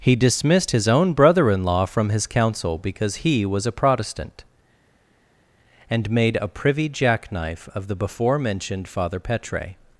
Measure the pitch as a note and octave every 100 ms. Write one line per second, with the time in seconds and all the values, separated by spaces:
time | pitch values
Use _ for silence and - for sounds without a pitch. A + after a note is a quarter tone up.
0 | - B2 B2 - D3 F#3 - A#2+ G#2 B2
1 | F#3 C#3+ D3 F3+ B2+ F#2+ F2+ F2+ F#2+ -
2 | G#2 G#2+ - B2 A2+ G#2+ F2+ D#2+ G2 -
3 | G#2+ - E3 C3 G2 G2+ A2+ - C3+ B2
4 | G#2+ - D#2 - - _ _ _ _ _
5 | _ _ _ _ _ _ _ _ - A#2
6 | G#2 A#2 A2+ A2+ G#2 - C#3+ C#3+ D#3 C#3+
7 | B2+ A2+ - F#2 E2 E2+ - G#2 G2 F#2+
8 | G2+ - A#2 D3 B2 F#2+ - F#2+ F2+ -
9 | F2 F2+ - A2+ - E2+ E2+ F2+ _